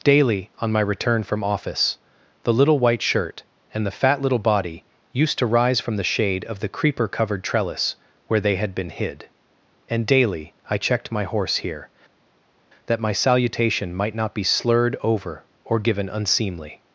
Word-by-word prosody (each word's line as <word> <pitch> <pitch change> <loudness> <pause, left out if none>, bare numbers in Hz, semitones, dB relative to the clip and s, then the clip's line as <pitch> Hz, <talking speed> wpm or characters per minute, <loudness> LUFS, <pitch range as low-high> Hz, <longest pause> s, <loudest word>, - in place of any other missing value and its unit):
Daily 125 -9 +4
on 115 -1 -2
my 110 - +2
return 105 +2 +1
from 105 0 -4
office, 100 -1 0 0.4
the 115 - +1
little 140 +5 +5
white 120 -2 +3
shirt - - -1 0.3
and 110 0 -3
the 100 - -2
fat 135 +6 +2
little 135 -3 +1
body 100 -6 0 0.3
used 150 +4 +1
to 125 - +2
rise 120 +2 +3
from 115 -4 -4
the 100 - -2
shade 95 0 +1
of 110 -3 -8
the - - -4
creeper 140 -7 0
covered 105 -2 -2
trellis - - -1 0.3
where 110 - +2
they 105 -1 +1
had 100 0 -3
been 90 -1 -5
hid; - - -7 0.6
and 115 -1 -2
daily 110 - +2
I - - -1
checked - - -1
my - - -2
horse - - 0
here, - - -7 1.0
that 115 -1 +1
my 110 -1 -1
salutation 115 -4 +2
might 100 +4 -2
not 110 -1 -3
be 105 - -3
slurred 120 +5 +3
over 100 -7 -2 0.2
or 115 - 0
given 105 -3 -1
unseemly. 95 -7 -1
110 Hz, 175 wpm, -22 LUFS, 100-120 Hz, 1.0 s, little